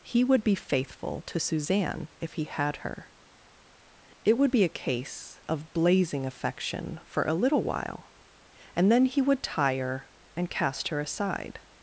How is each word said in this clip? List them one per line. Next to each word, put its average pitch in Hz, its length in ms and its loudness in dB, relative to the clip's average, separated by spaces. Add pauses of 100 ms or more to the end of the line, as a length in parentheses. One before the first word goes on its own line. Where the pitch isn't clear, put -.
He 240 220 2
would 254 200 4
be 208 120 4
faithful - 720 -4
to - 120 -4
Suzanne 165 680 -2 (120)
if - 140 -8
he 151 120 -4
had 147 320 -4
her. - 340 -10 (1120)
It 226 120 6
would 269 140 4
be 226 120 4
a 170 60 4
case - 760 -6
of 156 260 -4
blazing 170 520 2
affection - 800 -6
for - 180 -2
a - 100 0
little 226 300 2
while, - 480 -6 (640)
and 185 160 6
then 247 140 6
he 269 160 0
would 269 220 2
tire 131 680 -2 (280)
and 175 120 -2
cast - 400 -4
her 151 100 -2
aside. - 600 -4 (240)